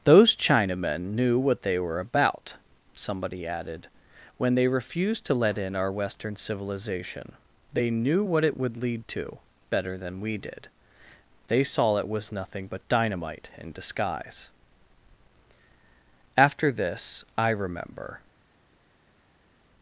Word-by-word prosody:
"Those 200 Hz, +10 st, +11 dB
Chinamen 90 Hz, -2 st, +1 dB
knew 120 Hz, +1 st, +3 dB
what 130 Hz, -1 st, +2 dB
they 90 Hz, -, 0 dB
were 90 Hz, -2 st, -3 dB
about," 90 Hz, -, 0 dB, 0.4 s
somebody 90 Hz, -3 st, -3 dB
added, 85 Hz, -1 st, -8 dB, 0.5 s
"when 125 Hz, 0 st, +2 dB
they 125 Hz, 0 st, +4 dB
refused 175 Hz, -, -1 dB
to 140 Hz, -, +2 dB
let 110 Hz, -4 st, +1 dB
in 95 Hz, -1 st, -5 dB
our 95 Hz, 0 st, -1 dB
western 100 Hz, +1 st, -5 dB
civilization. 100 Hz, -3 st, -5 dB, 0.4 s
They 120 Hz, -1 st, 0 dB
knew 135 Hz, -, +2 dB
what 160 Hz, -6 st, +2 dB
it 150 Hz, -, +1 dB
would 125 Hz, -3 st, -3 dB
lead 115 Hz, -2 st, -4 dB
to -, -, -7 dB, 0.3 s
better 95 Hz, 0 st, -2 dB
than 95 Hz, +1 st, -9 dB
we 110 Hz, 0 st, -3 dB
did. -, -, -13 dB, 0.8 s
They 125 Hz, +4 st, +4 dB
saw 110 Hz, -6 st, +4 dB
it 100 Hz, -, -2 dB
was 110 Hz, 0 st, -3 dB
nothing 95 Hz, -1 st, -8 dB
but 95 Hz, -, -11 dB
dynamite 100 Hz, -10 st, -1 dB
in -, -, -13 dB
disguise." -, -, -2 dB, 1.9 s
After 145 Hz, +2 st, +6 dB
this, 120 Hz, -, 0 dB
I 115 Hz, 0 st, +3 dB
remember 95 Hz, -5 st, -6 dB
110 Hz, 125 wpm, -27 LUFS, 95-125 Hz, 1.9 s, Those